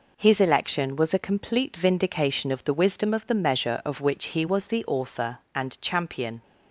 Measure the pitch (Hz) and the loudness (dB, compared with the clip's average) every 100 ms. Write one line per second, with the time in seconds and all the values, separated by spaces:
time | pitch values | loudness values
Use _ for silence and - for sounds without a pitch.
0 | _ _ 214 208 185 147 - - 135 135 | _ _ 4 6 4 4 2 -2 -2 0
1 | 160 190 - 202 - 240 262 - 185 180 | 0 0 0 -4 0 -2 -2 0 0 2
2 | 190 - 143 - 139 131 - 143 190 - | 0 0 0 0 -2 -2 -2 2 2 2
3 | 214 220 - 226 160 131 120 120 - 139 | -2 -2 -2 0 2 0 -2 -2 -4 0
4 | 143 139 - 165 160 196 - 226 - 135 | 0 0 -4 -2 0 0 0 -4 -2 -2
5 | 127 - 117 120 _ 139 131 - - 180 | -2 -4 -4 -6 _ -6 -6 -6 -2 -2
6 | 170 - 117 117 _ _ _ | -4 -6 -6 -8 _ _ _